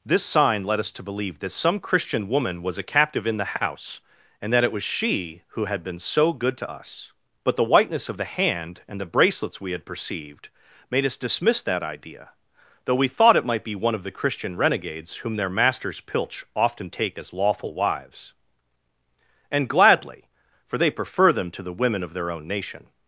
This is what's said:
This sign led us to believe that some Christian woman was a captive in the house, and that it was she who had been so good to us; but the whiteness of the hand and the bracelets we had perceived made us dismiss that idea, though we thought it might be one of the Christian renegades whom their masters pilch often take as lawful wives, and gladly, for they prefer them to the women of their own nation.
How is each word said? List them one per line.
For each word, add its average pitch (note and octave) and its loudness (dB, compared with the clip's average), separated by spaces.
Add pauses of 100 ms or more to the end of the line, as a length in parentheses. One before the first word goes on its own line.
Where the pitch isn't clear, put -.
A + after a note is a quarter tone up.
This E3 2
sign A#2+ 4
led G#2 0
us G#2+ -4
to - -14
believe G2+ -6
that F#2+ -6
some F#3 0
Christian B2 -2
woman G2 -2
was F2+ -2
a G2+ -8
captive C#3+ 2
in A2 0
the G2+ -4
house, - -6 (420)
and G#2+ -2
that A#2+ 4
it A2+ 0
was G#2 -6
she F#2 -4
who A2 -4
had F#2+ -6
been F2 -8
so D#3 2
good B2+ -2
to - -8
us; - -14 (320)
but - 2
the A#2 4
whiteness D#3 4
of G#2 -6
the F#2+ -4
hand F2+ -4
and G2+ -8
the F2 -6
bracelets D3+ 0
we F#2 -4
had F2 -8
perceived D#2 -10 (420)
made C3+ 2
us C3 0
dismiss F3+ 2
that F2+ -2
idea, D2+ -12 (560)
though B2+ 2
we C3 2
thought A3+ 6
it C#3+ 2
might A#2 -2
be G#2+ -6
one A2 2
of F#2+ -4
the G2 -6
Christian - -4
renegades F2 -2
whom A2+ -6
their G2+ 0
masters G#2+ 0
pilch - -4 (100)
often G#2+ 0
take G2+ -4
as D#2 -12
lawful G2 0
wives, D#2+ -4 (1160)
and C#3+ 0
gladly, E3+ 4 (420)
for - -4
they D3+ 4
prefer E3+ 4
them F#2 -2
to - -10
the F2+ -6
women G2+ 0
of D#2+ -12
their F2 -2
own D#2+ -6
nation. F#2+ -6 (220)